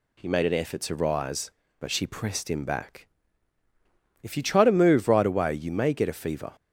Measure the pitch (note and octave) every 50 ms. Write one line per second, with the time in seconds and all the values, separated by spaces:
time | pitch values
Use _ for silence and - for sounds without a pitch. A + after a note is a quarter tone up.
0 | _ _ _ _ - F2 F2+ F2 E2+ E2+ F2 E2 E2 - - - - - E2+ D2+
1 | E2+ D#2 D#2 D2 C#2 C2+ C#2 - - - _ _ _ _ _ _ - - - -
2 | G2 F2 - - - G#2+ F#2+ - - - E2 D2+ C#2 C2 D2+ A#1+ - - _ -
3 | _ _ _ _ _ _ _ _ _ _ _ _ _ _ _ _ _ _ _ _
4 | _ _ _ _ - A2+ - D3 C#3 - - G3 G#3+ B3 G#3 F3+ F3 F3 D#3+ A#2+
5 | G2 A#2 A2+ G#2+ G2+ G2+ F#2 F#2+ F2 D#2+ D2+ D2+ D#2 E2+ E2+ G2 B2 D3+ C#3+ -
6 | G#2+ E2+ D#2+ - - E2 D#2 C#2+ - - - _ _ _